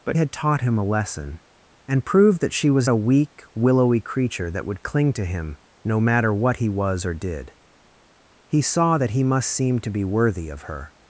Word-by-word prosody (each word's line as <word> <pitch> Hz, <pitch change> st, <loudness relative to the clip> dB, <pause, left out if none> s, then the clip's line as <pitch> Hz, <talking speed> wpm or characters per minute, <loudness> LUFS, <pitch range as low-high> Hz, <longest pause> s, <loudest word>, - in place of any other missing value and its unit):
But -, -, -1 dB
had 160 Hz, -4 st, +1 dB
taught 150 Hz, -3 st, -1 dB
him 120 Hz, -3 st, +1 dB
a 100 Hz, -, -1 dB
lesson, 85 Hz, -8 st, -4 dB, 0.5 s
and 135 Hz, -1 st, 0 dB
proved 195 Hz, +1 st, +5 dB
that -, -, -1 dB
she 150 Hz, -, +2 dB
was 135 Hz, -2 st, +3 dB
a 120 Hz, -, +4 dB
weak, 130 Hz, +7 st, +1 dB
willowy 125 Hz, 0 st, +3 dB
creature 100 Hz, -8 st, -4 dB
that 95 Hz, +2 st, -7 dB
would 100 Hz, -1 st, -8 dB
cling 145 Hz, -1 st, 0 dB
to 110 Hz, -4 st, -5 dB
him 80 Hz, -4 st, -7 dB, 0.3 s
no 110 Hz, 0 st, 0 dB
matter 115 Hz, -1 st, +3 dB
what 125 Hz, +5 st, 0 dB
he 115 Hz, -3 st, -1 dB
was 100 Hz, -3 st, -2 dB
or 90 Hz, -, -3 dB
did. 80 Hz, -1 st, -9 dB, 0.9 s
He 150 Hz, -, +1 dB
saw 165 Hz, +3 st, +2 dB
that 130 Hz, -8 st, 0 dB
he 135 Hz, +4 st, 0 dB
must 130 Hz, -1 st, +1 dB
seem 125 Hz, -2 st, 0 dB
to 110 Hz, -, -7 dB
be 100 Hz, -1 st, -3 dB
worthy 100 Hz, -5 st, -1 dB
of 70 Hz, -1 st, -13 dB
her. 75 Hz, -1 st, -12 dB
115 Hz, 205 wpm, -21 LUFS, 95-135 Hz, 0.9 s, proved